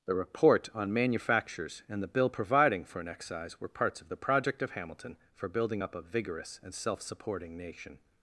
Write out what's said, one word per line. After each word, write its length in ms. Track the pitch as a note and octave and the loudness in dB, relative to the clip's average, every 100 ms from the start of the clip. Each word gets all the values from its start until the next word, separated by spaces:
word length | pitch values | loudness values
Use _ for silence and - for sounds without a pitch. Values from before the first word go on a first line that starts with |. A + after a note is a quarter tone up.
| - | -2
The 80 | |
report 540 | F#2 F2+ - D#3+ G#2+ - | -2 -2 6 8 8 4
on 180 | A2 G2+ | -4 0
manufactures 920 | A2 B2 A2+ - A2+ - - D#2 - - | 2 2 2 4 2 2 -8 -8 -10 -8
and 140 | G#2 | -6
the 60 | F#2+ | -2
bill 220 | C3 B2+ | 2 2
providing 560 | - G2 C3+ D3 F#2+ | 2 2 6 6 4
for 140 | D#2 F#2 | -4 -8
an 80 | E2+ | -8
excise 540 | E2 - F2 E2 - | -10 -8 -8 -8 -10
were 60 | F2 | -10
parts 340 | - A2+ - | 0 0 0
of 80 | - | -10
the 80 | F2+ | -6
project 440 | - C3+ C3 - | 2 2 2 -2
of 100 | B2+ | -6
Hamilton 460 | G#2 E2+ D#2+ B2 - _ | -4 -8 -10 -14 -16 _
for 120 | _ F#2+ | _ -4
building 360 | G#2 A2+ G#2+ | 0 0 -2
up 140 | F#2+ | -4
a 60 | F2 | -6
vigorous 600 | D#2+ A#2 F#2+ D#2+ - - | -4 -4 -4 -8 -10 -14
and 100 | F#2 | -14
self 300 | - A2+ G2 | -6 -4 -4
supporting 540 | - - - F#2 E2 E2+ | -6 -10 -6 -6 -8 -10
nation. 420 | F2 D#2+ - C#2+ _ _ | -12 -12 -16 -18 _ _